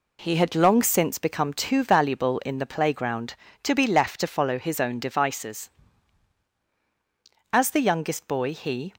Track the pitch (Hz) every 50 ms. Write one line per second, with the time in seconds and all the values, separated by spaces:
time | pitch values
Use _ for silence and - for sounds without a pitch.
0 | _ _ _ - - 170 165 160 175 170 - 160 170 185 208 240 233 - - 185
1 | 165 151 - - - 160 - - 151 143 143 - - - 262 269 254 - 190 160
2 | 147 143 131 - 127 127 127 - - 139 135 135 135 - - - 151 156 139 -
3 | 127 120 117 113 117 120 - _ - - - _ - - 277 262 269 233 185 170
4 | 135 - - - 175 - - 165 143 131 127 131 - - - - 131 123 123 120
5 | 117 135 - 147 143 139 131 - - 110 107 - - - _ _ _ _ _ _
6 | _ _ _ _ _ _ _ _ _ _ _ _ _ _ _ _ _ _ _ _
7 | _ _ _ _ _ - _ _ _ _ - 240 262 - - 311 262 202 170 165
8 | 151 - 160 - _ - 147 131 127 135 165 - - 156 127 120 143 190 _